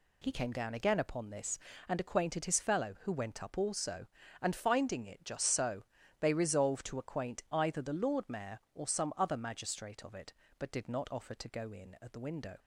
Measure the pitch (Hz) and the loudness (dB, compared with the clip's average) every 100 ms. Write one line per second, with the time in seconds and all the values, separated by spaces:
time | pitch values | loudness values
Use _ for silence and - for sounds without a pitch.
0 | _ _ 269 - 123 123 113 117 202 208 | _ _ -4 0 -2 0 -2 2 4 4
1 | - 127 104 101 - - - - - 180 | 2 -4 -6 -6 -6 -6 -8 -16 -4 -2
2 | 180 190 170 170 185 - - 202 110 98 | 2 2 2 -2 0 2 4 2 2 -4
3 | - 156 113 - 104 - 208 202 - 90 | -2 0 -2 -4 -6 0 0 0 -4 -4
4 | 90 - - - 185 175 226 247 269 151 | -10 -18 -20 -2 -2 2 4 6 4 0
5 | 104 - - - - - 123 98 - _ | -4 -10 -8 0 2 4 2 0 -10 _
6 | - _ 156 156 170 151 139 139 - 131 | -20 _ 4 6 6 6 6 4 -2 -6
7 | - 147 123 117 - 160 156 156 135 156 | -2 -2 -2 -6 -2 2 4 2 -2 0
8 | 254 285 - 113 98 110 _ - 147 - | 2 0 -2 -6 -6 -10 _ -6 -2 2
9 | 156 156 180 135 117 113 - - 104 101 | 0 2 0 2 -2 -4 -6 -6 -8 -10
10 | - 101 92 _ _ _ 139 127 117 123 | -12 -12 -14 _ _ _ -4 -4 0 -2
11 | 147 131 - 113 117 117 113 98 92 95 | 0 -6 -6 -10 -6 -6 -6 -8 -14 -14
12 | 117 123 131 160 107 92 | -12 -6 -4 -4 -6 -10